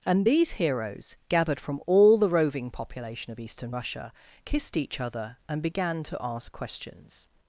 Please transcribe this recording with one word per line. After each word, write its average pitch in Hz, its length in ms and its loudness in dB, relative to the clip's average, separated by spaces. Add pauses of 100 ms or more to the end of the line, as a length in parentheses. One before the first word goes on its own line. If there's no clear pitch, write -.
And 190 200 2
these 302 300 4
heroes, 123 640 -2 (120)
gathered 160 300 2
from 143 260 -6
all 208 340 8
the 202 100 4
roving 147 420 0
population 117 640 -10
of 113 60 -10
Eastern 117 340 -6
Russia, 120 420 -8 (320)
kissed - 320 0
each - 220 -4
other 117 380 -6 (120)
and 151 140 -2
began 165 420 -2
to - 160 -6
ask 120 300 -6
questions. - 800 -8 (200)